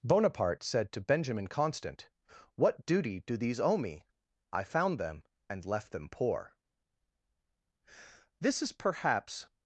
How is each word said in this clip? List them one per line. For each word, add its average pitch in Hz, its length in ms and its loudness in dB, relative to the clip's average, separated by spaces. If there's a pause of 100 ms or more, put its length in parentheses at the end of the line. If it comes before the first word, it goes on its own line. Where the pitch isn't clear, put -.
Bonaparte 131 600 4
said - 280 0
to 101 160 -6
Benjamin 127 400 0
Constant: - 600 -4 (460)
"What - 320 2
duty 143 340 0
do 120 160 -4
these 117 220 -2
owe 185 180 4
me? 87 260 -4 (480)
I 98 120 -2
found 170 360 0
them 78 240 -6 (240)
and 98 160 -6
left 95 280 -4
them 80 180 -8
poor." - 460 -4 (1800)
This 277 240 0
is - 80 -4
perhaps - 760 -2 (180)